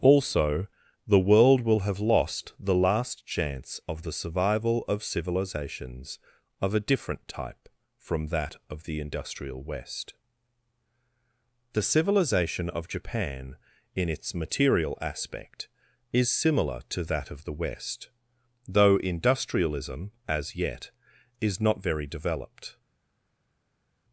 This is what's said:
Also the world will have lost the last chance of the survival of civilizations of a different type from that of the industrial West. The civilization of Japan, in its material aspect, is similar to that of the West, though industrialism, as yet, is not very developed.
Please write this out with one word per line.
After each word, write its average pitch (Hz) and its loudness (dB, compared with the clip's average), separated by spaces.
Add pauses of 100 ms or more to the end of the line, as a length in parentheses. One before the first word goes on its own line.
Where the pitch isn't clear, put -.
Also 90 4 (400)
the 101 8
world 113 8
will 110 4
have 98 -2
lost 101 0
the 95 2
last 95 0
chance 71 -4
of 80 -6
the 82 -6
survival 107 0
of 104 -2
civilizations 76 -6 (400)
of 98 -2
a 107 2
different - -2
type - -10 (280)
from 78 -2
that 76 -4 (140)
of 76 -10
the 78 -4
industrial 71 -8
West. 71 -10 (1600)
The 107 2
civilization 127 2
of 82 -6
Japan, 67 -6 (380)
in 90 0
its - -4
material 85 0
aspect, - -10 (420)
is 123 2
similar 87 0
to 87 -4
that 76 -4
of 71 -12
the 78 -6
West, - -6 (580)
though 101 6
industrialism, 85 -2 (160)
as 76 -4
yet, 82 -4 (480)
is 101 -2
not 107 2
very 78 -2
developed. 78 -6 (1400)